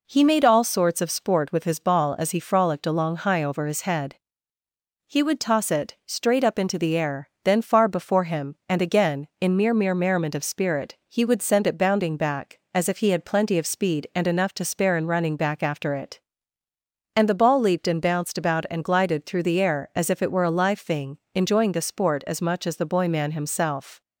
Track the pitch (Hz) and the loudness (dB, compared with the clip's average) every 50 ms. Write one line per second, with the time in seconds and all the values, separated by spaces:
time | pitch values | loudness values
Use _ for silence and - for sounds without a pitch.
0 | _ _ - 277 285 294 311 302 277 247 220 226 240 - - 196 175 170 170 - | _ _ 2 4 6 6 6 6 6 6 6 6 4 0 0 0 0 0 0 -2
1 | 175 165 - - _ - 185 160 151 - - 165 - 170 160 - _ 185 180 170 | -4 -4 -4 -6 _ 0 0 0 0 0 -2 -4 -2 -2 -6 -2 _ 0 2 2
2 | 151 147 - - 165 - - 170 - - 202 190 185 170 151 143 - 165 156 165 | 2 0 -2 -4 -4 -4 -4 -6 -4 0 0 2 2 2 -2 -2 -4 -4 -2 0
3 | 160 160 170 160 - 202 190 165 151 143 139 - 151 151 151 - - 196 175 156 | -2 -2 -4 -4 -2 -2 0 0 0 -2 -4 -4 -4 -4 -6 -6 -4 -2 -4 -2
4 | 139 139 - _ _ _ _ _ _ _ _ _ _ _ _ _ _ _ _ _ | -4 -6 -12 _ _ _ _ _ _ _ _ _ _ _ _ _ _ _ _ _
5 | _ _ - 285 294 302 311 - - - 226 220 214 - 175 147 147 - - _ | _ _ 0 0 2 2 0 -2 0 0 0 0 0 0 -2 -2 -2 -6 -12 _
6 | _ - - - - 233 240 262 247 220 - - 190 185 - 170 170 160 160 165 | _ -10 -10 -2 0 2 2 4 2 2 0 0 -2 -2 -2 -2 0 0 0 0
7 | 160 147 139 135 143 _ _ _ _ 190 202 226 220 - - 220 226 214 - 180 | -2 -2 -4 -8 -10 _ _ _ _ 2 2 2 2 4 4 4 4 4 0 -4
8 | - - 196 185 180 165 170 151 139 139 151 _ _ - 185 175 180 170 - 208 | -2 0 0 0 2 0 -4 -4 -4 -8 -12 _ _ -2 0 0 0 2 2 2
9 | 202 160 143 139 147 _ _ _ 190 185 185 190 208 226 233 220 196 190 185 180 | 2 2 0 -4 -8 _ _ _ 0 2 2 2 2 2 2 2 2 2 0 0
10 | 175 185 190 175 165 151 147 147 - - - - 190 180 160 143 - - - _ | 0 0 2 0 0 -2 -4 -4 -6 -6 -4 -2 -2 -2 0 -2 -4 -8 -14 _
11 | _ _ - 233 233 226 247 214 - - 214 202 202 185 160 160 190 190 202 202 | _ _ -2 -2 2 2 2 0 2 2 2 2 2 0 0 2 0 2 2 0
12 | 185 165 156 147 160 151 143 139 - _ - _ _ _ - 185 170 - 185 - | 0 -2 -2 -2 -2 -4 -4 -6 -10 _ -20 _ _ _ -4 -2 -2 -2 -2 0
13 | 220 202 185 165 _ - - 202 214 208 196 170 156 - - _ 208 185 160 151 | 0 0 0 0 _ -2 0 0 2 2 0 -2 0 -2 -4 _ 0 0 0 -2
14 | 143 - _ 180 170 175 170 175 185 196 _ - 180 - - - 196 190 175 165 | -4 -4 _ -2 -2 0 0 0 0 -2 _ -6 -6 -6 -2 0 0 0 2 0
15 | 160 165 170 170 170 160 151 143 160 147 151 _ 160 147 147 - - 151 143 139 | 0 0 0 0 0 -2 -2 -2 -2 -4 -2 _ -4 -4 -4 -4 -4 -4 -4 -4
16 | 135 _ - _ _ _ _ _ _ _ _ _ _ _ _ _ _ _ _ _ | -6 _ -16 _ _ _ _ _ _ _ _ _ _ _ _ _ _ _ _ _
17 | _ _ _ 220 220 214 202 185 226 240 269 277 233 202 180 165 - 185 165 165 | _ _ _ 2 2 2 4 4 4 4 4 4 4 2 0 0 0 -2 -2 0
18 | 156 175 175 180 175 - - 180 165 175 165 165 160 - 170 165 160 - 180 185 | 0 0 0 0 -4 -4 -8 -2 -2 0 0 0 -2 -4 -6 -6 -2 0 2 2
19 | 190 180 165 147 _ - - 180 165 175 170 180 196 180 151 143 139 - _ 180 | 2 2 0 -4 _ -4 -4 -2 0 0 0 2 2 0 0 -2 -6 -6 _ -4
20 | 165 - 180 - 190 - 170 185 180 170 165 180 185 196 208 - - - 165 147 | -2 -2 0 -2 -2 -2 0 0 0 0 0 0 0 0 -2 -4 -4 -6 -4 -4
21 | 139 135 143 _ _ _ _ 185 185 - 208 214 226 208 170 170 160 - _ - | -4 -8 -12 _ _ _ _ -2 0 2 2 2 2 2 0 -2 -4 -6 _ -2
22 | 196 170 147 139 - - 165 - 180 165 175 180 - 175 160 - 170 156 180 180 | 0 0 0 -2 -4 -6 -6 -4 -2 -2 -2 -2 -4 -8 -4 -4 -4 -2 0 0
23 | 185 175 165 156 147 147 160 156 147 147 - - 170 156 143 139 - - - _ | 0 0 0 -2 -2 -4 -4 -6 -6 -6 -2 -2 -2 -2 -2 -6 -10 -14 -20 _
24 | _ _ _ _ | _ _ _ _